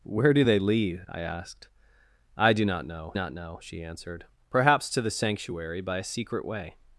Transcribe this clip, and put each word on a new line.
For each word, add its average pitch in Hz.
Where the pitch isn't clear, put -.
"Where 123
do 143
they 110
lead?" 95
I 85
asked. 85
"I 110
do 107
not 87
know 80
not 90
know," 85
she 85
answered, 85
"perhaps 139
to 131
the 110
Sanctuary 92
by 92
a 95
secret -
way. 95